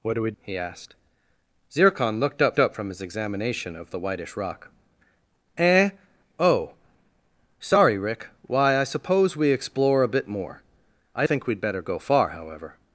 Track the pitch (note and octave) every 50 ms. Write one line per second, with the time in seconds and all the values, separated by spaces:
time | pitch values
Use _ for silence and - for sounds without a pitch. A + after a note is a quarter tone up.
0 | _ A2 A2 A#2 A2 A2 G#2 _ _ - F#2+ F2+ F2 F2 - - - _ - _
1 | _ _ _ _ _ _ _ _ _ _ _ _ _ _ - C#3+ F#3 G3 F#3+ -
2 | B2+ A2+ G#2+ A2 C3 D3 - - D3+ B2 - D3 C3+ G#2+ - - G#2 G2 F#2 -
3 | F#2+ E2+ F2+ G#2+ G#2+ G#2 G2+ G2 G#2+ B2 A#2 - - F#2 E2 D#2+ E2+ _ - F2+
4 | F2+ F#2+ F#2+ F2 E2 - - G#2 G2 F2+ F2 - - - _ _ _ _ _ _
5 | _ _ _ _ _ _ _ _ _ _ _ - E3+ F3 F3+ F#3+ G3 G3+ G3 _
6 | _ _ _ _ _ _ _ - E3+ F#3 C#3+ G2 D#2+ C#2+ - _ _ _ _ _
7 | _ _ _ _ _ _ _ _ _ _ _ _ - - F#3 G3+ F#3+ C3 G#2 G2
8 | G2 G#2+ A2+ - - - _ _ - - B2 C3+ C#3 C#3 C3+ C3+ C3+ - - D3
9 | - - F#3 G3 F#3+ F#3 - D3+ D3+ C#3+ C3+ B2+ - - _ C3+ C3+ C#3 C#3 C3+
10 | C3 G#2+ A2 C3+ - - G#2 G2+ F2+ C2+ - - _ _ _ _ _ _ _ _
11 | _ _ _ A#2 C#3 - D3+ C3 - - A2 F#2+ A2 G#2+ F#2+ F#2 E2 - F2+ D#2+
12 | - - C#3 C#3 G#2 E2 D#2+ E2 E2 D#2+ D#2+ D#2 D#2+ - - _ _ _